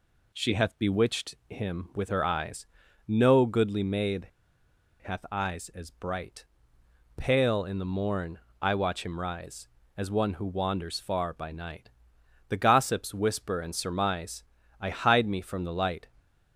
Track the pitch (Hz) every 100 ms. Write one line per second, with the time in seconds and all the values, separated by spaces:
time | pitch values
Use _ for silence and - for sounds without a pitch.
0 | _ _ _ - - 104 110 _ 104 98
1 | 117 - - - _ - 101 87 87 98
2 | 98 95 82 80 80 - - _ _ _
3 | - 110 123 135 120 113 107 101 98 101
4 | 104 98 95 _ _ _ _ _ _ _
5 | - 92 - 101 95 87 - 92 82 _
6 | 90 92 - - _ _ _ _ _ _
7 | _ - - 131 127 107 92 98 92 95
8 | 101 98 85 82 _ _ 95 101 92 87
9 | 92 85 90 85 85 - - _ _ -
10 | 95 104 107 87 98 92 92 98 82 -
11 | - 92 87 82 80 80 85 80 - _
12 | _ _ _ _ _ 104 113 127 - 104
13 | - 101 107 - - 90 82 82 92 90
14 | 98 90 82 - _ _ _ _ 95 -
15 | 120 120 110 95 - 95 87 87 95 85
16 | - _ _ _ _